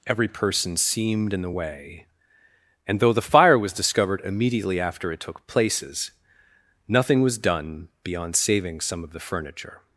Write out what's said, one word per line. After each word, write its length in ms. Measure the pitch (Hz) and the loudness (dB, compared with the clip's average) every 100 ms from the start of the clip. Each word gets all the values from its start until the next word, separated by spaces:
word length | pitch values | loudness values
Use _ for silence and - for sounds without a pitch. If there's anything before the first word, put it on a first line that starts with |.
| - | -2
Every 200 | 113 110 | 0 0
person 500 | - 104 - 90 85 | 0 -2 0 -2 -2
seemed 560 | - - 110 110 107 | -2 0 0 0 -2
in 80 | 95 | -2
the 100 | 90 | -4
way; 560 | 87 80 76 82 82 - _ _ _ _ _ _ _ - | -4 -6 -8 -16 -20 -20 _ _ _ _ _ _ _ -6
and 120 | 104 | 2
though 140 | 117 | 4
the 80 | 113 | 2
fire 360 | - 147 175 131 | 6 8 8 6
was 160 | 101 | 2
discovered 480 | - - - 98 98 | -2 0 2 0 -2
immediately 560 | 101 101 120 117 95 90 | -4 -2 0 0 -2 -2
after 320 | 90 - 90 | -4 -4 -8
it 100 | 82 | -6
took 260 | - - - | -10 -14 -2
places, 680 | 131 110 - 69 69 - _ _ _ _ _ _ _ - | 0 2 0 -6 -10 -10 _ _ _ _ _ _ _ 2
nothing 340 | 120 127 131 | 2 4 4
was 160 | 131 113 | 4 2
done 500 | 98 85 76 78 82 _ | 0 0 -4 -12 -14 _
beyond 320 | 92 87 85 80 | -6 -6 -2 0
saving 440 | - 104 90 80 | 2 0 0 -8
some 220 | - 87 | -6 -6
of 80 | 82 | -10
the 80 | 80 | -12
furniture. 640 | - 90 73 - - - _ | -6 -6 -6 -12 -16 -18 _